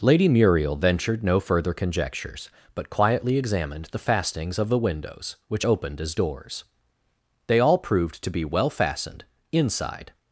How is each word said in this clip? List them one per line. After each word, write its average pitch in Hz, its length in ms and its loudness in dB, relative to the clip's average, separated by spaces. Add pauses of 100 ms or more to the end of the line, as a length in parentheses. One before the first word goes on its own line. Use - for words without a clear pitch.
Lady 165 240 6
Muriel 90 480 6
ventured 90 480 0
no 95 160 4
further 87 360 0
conjectures, 76 760 -6 (240)
but - 160 -8
quietly 123 480 2
examined 82 540 -4
the - 80 -8
fastenings 90 580 -2
of 107 100 0
the 120 120 0
windows, 87 560 -6 (120)
which 107 180 -4
opened 73 360 -2
as 80 160 -6
doors. - 500 -4 (840)
They 117 120 4
all 156 200 4
proved 85 420 0
to - 80 -4
be 87 140 -2
well 87 260 0
fastened, - 540 -4 (280)
inside. - 600 -2 (200)